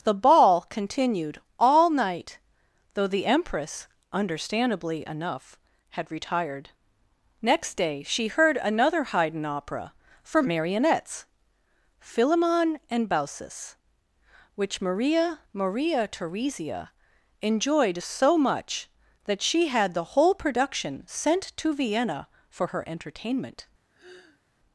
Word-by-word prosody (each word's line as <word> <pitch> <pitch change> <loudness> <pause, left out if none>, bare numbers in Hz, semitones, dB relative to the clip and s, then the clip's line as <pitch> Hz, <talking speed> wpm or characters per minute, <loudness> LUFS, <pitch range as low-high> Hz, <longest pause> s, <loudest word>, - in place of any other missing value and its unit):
The 215 - +3
ball 195 - +8
continued 200 - -3 0.2
all 305 +9 +7
night, 215 - -2 0.6
though 200 -1 +1
the 195 -1 -2
Empress, 290 - -1 0.2
understandably 180 - -2
enough, 155 -3 -8 0.3
had 170 -2 -7
retired. 155 -3 -5 0.7
Next 280 +7 +1
day 155 -7 -2
she 225 +10 -1
heard 320 +7 +4
another 255 - +2
Haydn 165 - -1
opera 145 -1 -7 0.3
(for 315 - +2
marionettes), 195 - 0 0.7
"Philemon 335 +4 +2
and 235 -1 -1
Baucis", 150 -6 -5 0.8
which 200 -1 -4
Maria 300 - 0
Maria 225 - -1
Theresia 210 - -6 0.5
enjoyed 220 - +1
so 285 - +3
much 260 -5 -1 0.4
that 200 -1 -2
she 335 +1 +3
had 215 - +1
the 170 +6 -6
whole 335 +7 +7
production 280 -7 -2
sent 335 +6 -1
to 315 -1 -1
Vienna 240 -4 -2 0.2
for 180 - -4
her 175 -2 -7
entertainment. 165 - -7
220 Hz, 105 wpm, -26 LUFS, 175-290 Hz, 0.8 s, ball